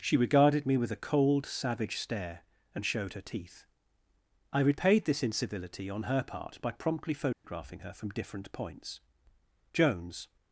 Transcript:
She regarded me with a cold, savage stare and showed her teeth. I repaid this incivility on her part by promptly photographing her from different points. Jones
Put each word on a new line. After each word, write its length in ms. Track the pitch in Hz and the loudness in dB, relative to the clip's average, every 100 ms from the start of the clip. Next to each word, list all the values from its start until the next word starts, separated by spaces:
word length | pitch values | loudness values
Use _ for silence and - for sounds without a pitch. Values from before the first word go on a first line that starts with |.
She 160 | - 139 | 2 2
regarded 480 | 120 143 147 147 | 6 8 8 4
me 120 | 135 131 | 2 2
with 140 | 117 | 2
a 140 | 104 | -4
cold, 400 | - 147 139 143 | 0 4 4 4
savage 520 | - - 127 117 110 - | 0 -6 -4 -2 -4 -4
stare 440 | - 110 87 85 _ _ _ | -6 -6 -6 -10 _ _ _
and 120 | - 107 | -6 -4
showed 280 | 113 98 | -2 -4
her 100 | 98 | -8
teeth. 440 | - 110 90 - _ _ _ _ _ _ _ _ _ | -8 -8 -8 -20 _ _ _ _ _ _ _ _ _
I 80 | 139 | 2
repaid 460 | 139 139 185 214 - | 4 4 4 4 4
this 180 | 139 | 0
incivility 680 | 117 - 120 101 90 - 98 | -2 -2 -4 -6 -8 -8 -6
on 140 | 101 | -6
her 180 | 98 135 | -2 -2
part 400 | - 85 80 - | -2 -8 -10 -8
by 100 | 120 | -8
promptly 440 | - 165 160 - 147 | -4 -4 -4 -6 -4
photographing 640 | 139 - - 85 - 92 | -4 -4 -8 -10 -10 -12
her 120 | 92 | -12
from 160 | - 107 | -8 -6
different 420 | 104 98 101 95 | -6 -6 -10 -10
points. 480 | - 92 - - - _ _ _ _ _ _ _ | -8 -8 -8 -14 -16 _ _ _ _ _ _ _
Jones 540 | - 156 90 87 - - _ _ | 2 4 2 -6 -12 -16 _ _